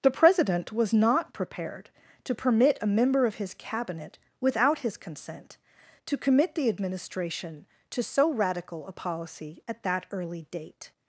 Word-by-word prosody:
The 270 - +7
President 260 - +5
was 225 -1 0
not 225 +8 +4
prepared - - -7 0.3
to 255 - -2
permit 250 +3 +4
a 210 - -1
member 250 +6 +4
of 220 -3 -1
his 195 -3 -6
cabinet, 180 -9 -7 0.2
without 265 +3 +3
his 235 -6 -3
consent, 160 -6 -12 0.5
to 285 - -1
commit 275 +7 +3
the 275 -8 +2
administration 180 -5 -5 0.2
to 245 - -2
so 280 +6 +3
radical 180 - -3
a - - -9
policy 165 -3 -8
at 230 0 -8
that 185 -1 -1
early 170 -4 -7
date. 165 -3 -11
215 Hz, 150 wpm, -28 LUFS, 175-255 Hz, 0.5 s, The